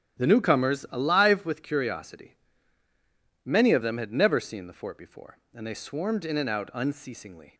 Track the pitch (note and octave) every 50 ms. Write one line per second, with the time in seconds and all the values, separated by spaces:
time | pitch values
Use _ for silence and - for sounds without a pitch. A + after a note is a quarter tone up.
0 | _ _ _ - B2 C#3 G#3 B3 - - D3+ C3 B2+ C3 C#3 C3+ - - - B2
1 | C3+ D3+ F3 F#3+ G#3 G#3 G#3 G3 - E3 D3+ - - - D#3 C#3+ C3 A2+ F#2 D#2+
2 | - - - - - - _ _ _ _ _ _ _ _ _ _ _ _ _ _
3 | _ _ _ _ _ _ _ _ _ B2+ D3 G#3 B3 A#3+ E3+ B2+ A2+ A2+ A2+ A#2+
4 | A2+ G2+ G#2+ C3+ F#3+ G#3 D#3 B2 - - A#2 G2+ F2+ F2 F2+ - - G2+ F2 _
5 | F2+ _ _ - - - - _ _ _ _ A#2+ A2 A2+ G#2+ - - - D3 D3
6 | F3+ G#3+ A3+ G#3 E3 D#3+ D#3 D3 C#3+ A#2+ G#2+ G#2 G2 - - B2 B2+ C#3+ C#3+ -
7 | - C3 A#2 - - G#2 F2+ E2 D2+ C#2 _